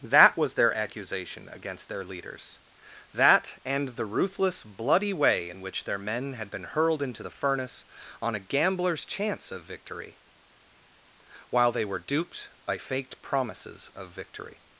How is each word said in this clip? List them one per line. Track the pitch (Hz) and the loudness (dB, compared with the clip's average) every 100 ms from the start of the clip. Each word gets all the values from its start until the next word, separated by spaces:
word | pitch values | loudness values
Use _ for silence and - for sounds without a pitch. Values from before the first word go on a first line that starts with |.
That | 117 143 190 | 6 10 10
was | - 147 | 8 0
their | - 117 | 4 4
accusation | 104 107 110 95 95 90 110 95 | 4 -4 -6 -6 -4 -6 -10 -12
against | 110 98 90 - | -10 -8 -8 -8
their | 101 | -8
leaders | 92 92 - - - - - - - - - | -6 -8 -10 -12 -14 -18 -20 -20 -20 -20 -10
that | 113 139 190 - - | 4 6 6 2 -10
and | 131 139 139 | -4 -2 -2
the | 120 107 | -2 -2
ruthless, | 110 190 - 190 - | 0 0 2 0 0
bloody | 107 101 104 175 202 | -12 -4 2 2 2
way | 175 139 98 87 | 4 4 4 -2
in | 92 | -8
which | 95 - | -6 -6
their | - 101 | -4 -4
men | 101 117 139 | -2 -4 -4
had | 120 104 | -6 -8
been | 98 | -8
hurled | 92 156 165 156 | -4 0 2 2
into | 135 120 | -2 -6
the | 90 | -10
furnace | - 143 135 127 - - - - - | -2 0 0 -4 -10 -16 -20 -18 -4
on | 113 107 | -2 -2
a | |
gambler's | 98 139 170 185 180 156 | 0 2 2 2 0 -2
chance | - - 214 139 - | -6 -4 -2 -4 -8
of | 92 | -10
victory, | 87 87 - 90 92 - - - _ - - - - - - - - - - | -10 -12 -10 -10 -10 -14 -20 -20 _ -20 -20 -20 -20 -20 -20 -20 -20 -20 0
while | 123 123 | 4 4
they | 117 | 2
were | 104 95 | -2 -4
duped | - 143 170 - - - - | 0 -2 -2 -8 -14 -8 -4
by | 98 | -4
faked | - 131 131 - | -2 -4 -4 -16
promises | - 139 120 90 - 90 - | -2 0 0 -4 -12 -12 -14
of | - 92 | -12 -12
victory. | 92 - - 50 - - | -10 -10 -12 -12 -16 -20